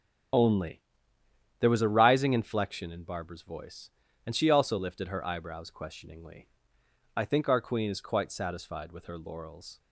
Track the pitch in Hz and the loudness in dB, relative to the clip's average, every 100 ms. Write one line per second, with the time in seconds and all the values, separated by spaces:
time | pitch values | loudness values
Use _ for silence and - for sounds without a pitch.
0 | _ _ _ 127 117 101 82 - _ _ | _ _ _ 6 6 4 0 -8 _ _
1 | _ _ _ _ _ _ 120 117 110 107 | _ _ _ _ _ _ 4 4 4 8
2 | 117 131 139 120 - 107 98 - 85 85 | 8 8 4 2 0 -2 -2 -6 -10 -10
3 | 85 87 82 85 - 80 - - - _ | -8 -8 -8 -16 -12 -12 -12 -18 -20 _
4 | _ _ - - 156 147 - 104 92 - | _ _ -8 0 4 4 4 -2 -4 -6
5 | 90 95 85 87 82 80 82 - 78 - | -6 -6 -4 -6 -8 -12 -14 -12 -12 -12
6 | 82 82 82 - _ _ _ _ _ _ | -18 -18 -18 -20 _ _ _ _ _ _
7 | _ - 107 147 147 127 - 117 107 98 | _ -6 0 0 2 0 0 -2 -2 -6
8 | - 107 90 - 92 87 - 80 80 85 | -2 -2 -2 -6 -6 -8 -10 -12 -10 -14
9 | - 85 82 82 80 82 80 - _ | -12 -12 -10 -12 -12 -16 -20 -20 _